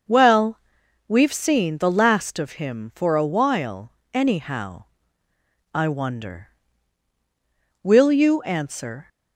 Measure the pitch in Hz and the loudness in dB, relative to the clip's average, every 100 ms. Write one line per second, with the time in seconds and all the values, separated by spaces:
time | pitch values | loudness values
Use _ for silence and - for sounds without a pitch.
0 | - 240 254 220 220 - _ _ _ _ | 2 6 6 6 0 -8 _ _ _ _
1 | _ 226 285 - - 285 170 156 180 185 | _ 2 2 0 -2 0 0 -2 0 2
2 | 233 214 - - 147 - 143 117 110 - | 2 2 -4 -10 -10 -8 -10 -8 -12 -6
3 | 180 156 151 185 269 240 123 95 107 _ | -2 0 -2 -2 -2 -2 -6 -10 -16 _
4 | _ 254 269 180 - 131 98 90 - _ | _ -2 -2 -2 -6 -8 -10 -14 -20 _
5 | _ _ _ _ _ _ _ 156 160 139 | _ _ _ _ _ _ _ -4 -4 -4
6 | 131 120 107 87 - _ _ _ _ _ | -6 -8 -12 -14 -20 _ _ _ _ _
7 | _ _ _ _ _ _ _ _ 185 226 | _ _ _ _ _ _ _ _ 4 6
8 | 285 285 302 311 - 170 147 - 120 120 | 6 4 2 0 -2 -6 -6 -10 -12 -14
9 | - _ _ | -18 _ _